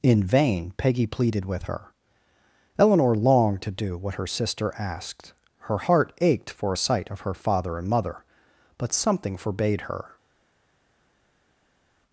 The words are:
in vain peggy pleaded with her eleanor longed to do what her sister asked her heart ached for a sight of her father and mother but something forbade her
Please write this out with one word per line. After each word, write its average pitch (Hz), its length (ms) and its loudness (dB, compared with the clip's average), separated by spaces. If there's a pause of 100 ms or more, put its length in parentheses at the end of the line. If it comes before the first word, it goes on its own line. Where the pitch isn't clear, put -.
in 113 200 6
vain 95 540 2
peggy 123 280 0
pleaded 107 400 -2
with 95 180 -6
her - 280 -10 (880)
eleanor 170 360 6
longed 110 460 4
to 107 100 -6
do 95 260 -6
what 95 180 -6
her 95 100 -4
sister - 480 -4
asked - 600 -10 (320)
her 107 120 -2
heart 156 340 2 (100)
ached 165 280 2
for 98 240 -4
a 92 60 -2
sight 101 340 -2
of 101 100 -10
her 95 120 -4
father 90 440 -2
and 87 80 -6
mother 98 380 -2 (540)
but 123 160 -6
something 180 420 -2
forbade 104 460 -2
her - 300 -10 (2000)